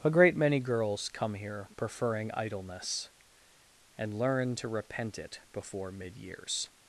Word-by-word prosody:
A 155 - +7
great 175 +1 +10
many 145 -2 +5
girls 115 -5 0
come 110 -2 -2
here 105 0 -8
preferring 110 -1 -1
idleness 95 -4 -3 0.9
and 105 -1 -4
learn 125 0 +2
to 120 0 -4
repent 110 0 -4
it - - -10
before 95 -2 -7
mid 95 -2 -11
years." - - -3
110 Hz, 140 wpm, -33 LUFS, 100-125 Hz, 0.9 s, great